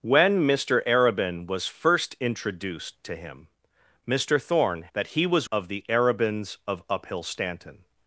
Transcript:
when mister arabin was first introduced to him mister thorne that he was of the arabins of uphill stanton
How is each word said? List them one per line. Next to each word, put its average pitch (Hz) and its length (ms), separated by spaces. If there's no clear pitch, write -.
when 160 440
mister 135 400
arabin 104 580
was 92 220
first - 520
introduced 98 840
to 87 120
him 78 340
mister 135 320
thorne 107 420
that 202 160
he 175 180
was 170 260
of 98 160
the 98 220
arabins 113 680
of 92 200
uphill 92 360
stanton 87 600